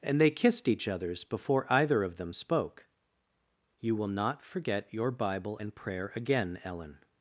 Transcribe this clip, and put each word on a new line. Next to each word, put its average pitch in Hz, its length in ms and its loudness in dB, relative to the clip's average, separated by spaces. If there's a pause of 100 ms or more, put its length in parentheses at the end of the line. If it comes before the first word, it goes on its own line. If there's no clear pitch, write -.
And 143 160 2
they 156 120 8
kissed 233 360 2
each 117 200 2
others 90 360 -4
before 131 480 0
either 135 320 4
of 87 140 -4
them 87 160 -6
spoke. - 540 -4 (920)
"You 113 160 0
will 107 120 -2
not 101 340 -2
forget 104 500 -4
your 117 200 -2
Bible 104 480 -2
and 104 140 -8
prayer 95 420 -6
again, 117 480 0
Ellen?" 85 360 -10 (220)